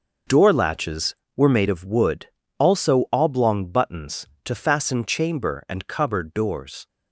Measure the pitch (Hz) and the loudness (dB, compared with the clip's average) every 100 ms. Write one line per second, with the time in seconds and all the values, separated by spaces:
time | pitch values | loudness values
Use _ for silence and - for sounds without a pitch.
0 | _ _ _ 139 202 147 82 80 - 78 | _ _ _ 4 6 4 0 -2 -8 -6
1 | - - _ - 139 120 98 85 95 113 | -6 -8 _ 2 4 4 2 0 -2 0
2 | 92 71 - _ _ _ 156 196 - 131 | 2 0 -10 _ _ _ 2 2 2 2
3 | - 127 156 127 117 104 90 104 - 85 | 2 0 0 2 2 2 0 -2 -2 -6
4 | 73 - - _ - 120 - 147 - 127 | -10 -14 -16 _ -8 -4 0 -2 0 -4
5 | 113 - 165 160 82 69 - 92 - - | -2 -2 -2 -2 -4 -6 -8 -10 -8 -4
6 | 147 101 80 107 110 80 69 - - _ | -2 -2 -4 -4 -2 -4 -8 -18 -20 _
7 | _ | _